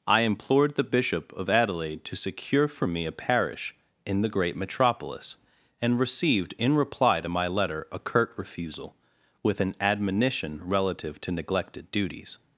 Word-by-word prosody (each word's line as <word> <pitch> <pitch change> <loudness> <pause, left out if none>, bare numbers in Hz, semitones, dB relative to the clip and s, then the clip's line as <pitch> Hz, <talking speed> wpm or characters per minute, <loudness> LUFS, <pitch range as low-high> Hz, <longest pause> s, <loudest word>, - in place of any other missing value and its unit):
I 110 - +7
implored 135 +7 +3
the 140 - +2
Bishop 125 -1 0
of - - -7
Adelaide 85 -9 +2
to - - -7
secure 145 +2 +1
for 145 -1 -3
me 85 -1 -2
a 80 - -3
parish - - -1 0.3
in 100 0 -1
the 110 - +1
great 90 -5 0
metropolis 120 +6 0 0.4
and 120 +1 +2
received 130 - +2
in 130 +6 +3
reply 145 -2 +3
to 85 - -6
my 90 +1 0
letter 90 -5 -1
a - - -7
curt - - +1
refusal, 85 -3 -9 0.5
with - - +1
an 95 -1 0
admonition 100 - +1
relative 90 -5 -1
to 90 - -3
neglected 85 -4 -4
duties. 100 -4 -3
100 Hz, 155 wpm, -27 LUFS, 85-125 Hz, 0.5 s, I